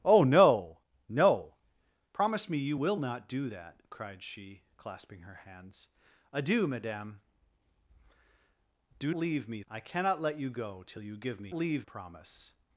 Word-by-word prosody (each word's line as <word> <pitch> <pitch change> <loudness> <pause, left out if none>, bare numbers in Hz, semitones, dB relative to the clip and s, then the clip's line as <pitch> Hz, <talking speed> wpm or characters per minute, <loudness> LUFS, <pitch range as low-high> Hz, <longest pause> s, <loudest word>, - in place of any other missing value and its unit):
"Oh 215 -2 +9
no! 110 - +7 0.3
no! - - +3 0.5
Promise 215 +1 -1
me 160 - -2
you 145 +1 -2
will 150 +8 0
not 125 -8 -6
do 130 +1 -5
that!" 85 -7 -15
cried 100 -4 -13
she, 100 -2 -13
clasping 95 -4 -14
her 95 +1 -19
hands. 95 0 -18 0.4
"Adieu, 180 +7 +1
madame." 105 -4 -8 1.8
"Do 150 +4 -1
leave 165 -5 -3
me! 115 -2 -9
I 110 0 -11
cannot 180 +6 -1
let 150 -1 -2
you 135 -1 -4
go 105 -7 -9
till 110 - -15
you 105 0 -12
give 120 -3 -8
me 100 - -13
leave 165 -4 -3
promise!" 90 -9 -15
120 Hz, 145 wpm, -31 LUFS, 100-155 Hz, 1.8 s, Oh